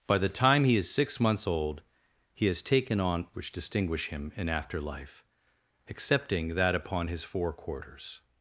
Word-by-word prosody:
By 100 Hz, -, +5 dB
the 100 Hz, 0 st, +1 dB
time 130 Hz, +7 st, +6 dB
he 125 Hz, -3 st, +6 dB
is 95 Hz, -6 st, +1 dB
six 145 Hz, 0 st, +1 dB
months 110 Hz, -2 st, +2 dB
old 75 Hz, -3 st, -2 dB, 0.5 s
he 105 Hz, -, +1 dB
has 90 Hz, -3 st, +1 dB
taken 130 Hz, -6 st, +2 dB
on 90 Hz, -2 st, -1 dB
which -, -, -8 dB
distinguish 85 Hz, -6 st, -2 dB
him 75 Hz, -1 st, -8 dB
in 90 Hz, -5 st, -3 dB
after 80 Hz, -2 st, -3 dB
life, 70 Hz, -1 st, -11 dB, 0.6 s
excepting 80 Hz, 0 st, 0 dB
that 90 Hz, -1 st, +3 dB
upon 90 Hz, -1 st, -2 dB
his 85 Hz, -1 st, -4 dB
fore 85 Hz, -3 st, -3 dB
quarters. -, -, -11 dB
90 Hz, 170 wpm, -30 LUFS, 80-105 Hz, 0.6 s, time